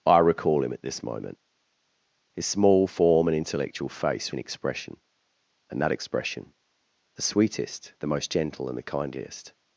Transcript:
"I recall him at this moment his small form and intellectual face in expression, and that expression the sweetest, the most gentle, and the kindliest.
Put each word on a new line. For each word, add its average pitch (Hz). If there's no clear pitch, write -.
"I 87
recall 82
him 62
at -
this -
moment 52
his 87
small 98
form 85
and 80
intellectual 73
face -
in 65
expression, -
and 65
that 76
expression -
the -
sweetest, -
the 76
most 73
gentle, 73
and 64
the -
kindliest. -